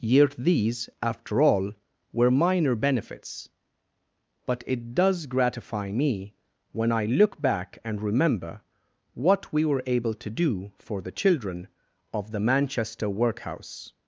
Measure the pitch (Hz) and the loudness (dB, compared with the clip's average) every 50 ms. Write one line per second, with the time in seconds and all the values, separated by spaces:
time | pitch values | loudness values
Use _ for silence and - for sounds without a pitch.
0 | - 110 123 139 147 139 - - 123 165 180 123 104 113 117 - - - _ _ | 2 4 6 6 6 4 2 0 2 2 4 4 2 0 -2 -4 -8 -12 _ _
1 | - 117 107 - _ - 107 117 151 147 110 95 95 101 104 _ _ _ _ _ | -4 -4 -4 -4 _ -2 2 4 4 4 4 4 0 -4 -6 _ _ _ _ _
2 | _ _ - 113 120 123 127 139 160 180 185 180 160 135 123 107 120 143 139 113 | _ _ 0 2 4 4 4 4 4 2 2 2 2 0 0 0 0 0 0 0
3 | - - - - - - - - - - _ _ _ _ _ _ _ _ _ _ | -2 -6 -16 -16 -14 -14 -14 -14 -16 -18 _ _ _ _ _ _ _ _ _ _
4 | _ _ _ _ _ _ _ _ _ - 123 - - - 131 120 117 117 120 175 | _ _ _ _ _ _ _ _ _ -4 -4 -4 -2 -4 -4 -4 -4 -4 0 2
5 | 185 196 190 175 160 127 120 127 123 120 - 113 - - - 107 101 98 98 117 | 2 2 2 -2 -6 -4 0 0 0 0 0 -4 -10 -6 -6 -4 -4 -2 -2 0
6 | 147 147 113 95 98 101 _ _ _ _ _ _ _ _ - 107 117 117 117 113 | 0 0 0 -2 -6 -10 _ _ _ _ _ _ _ _ -4 0 0 2 2 0
7 | 107 107 120 165 208 208 - - 139 131 107 92 92 - - - _ 110 107 101 | 0 0 4 4 4 2 2 -2 0 0 0 0 -4 -10 -14 -10 _ -6 -4 -2
8 | 107 104 104 127 165 160 123 92 85 82 98 110 _ _ _ _ _ _ _ _ | -2 0 2 2 2 2 0 -2 -4 -8 -10 -12 _ _ _ _ _ _ _ _
9 | _ _ _ - 127 170 196 196 - - - 151 156 151 143 131 - 131 123 123 | _ _ _ -2 2 2 2 2 0 -4 -2 -2 0 0 0 -2 0 0 0 0
10 | 117 113 117 - - 107 113 143 175 151 107 90 95 104 _ _ - - 110 98 | 0 -2 -4 -4 -8 -8 -2 0 0 0 0 -2 -6 -10 _ _ -10 -6 -6 -6
11 | 92 113 - - - 196 180 135 110 98 87 90 90 - _ _ _ _ _ _ | -6 -8 -10 0 2 2 2 2 0 -6 -6 -6 -10 -12 _ _ _ _ _ _
12 | _ _ - 107 101 107 110 101 101 117 131 139 143 135 - 123 110 - - - | _ _ -6 -6 -6 -4 -4 0 2 2 2 2 2 0 -2 -4 -4 -4 -4 -4
13 | - 104 98 101 120 120 104 - - 85 80 - - - - - - - _ _ | -4 -4 0 0 0 0 0 -4 -8 -10 -10 -10 -12 -16 -16 -16 -18 -20 _ _
14 | _ | _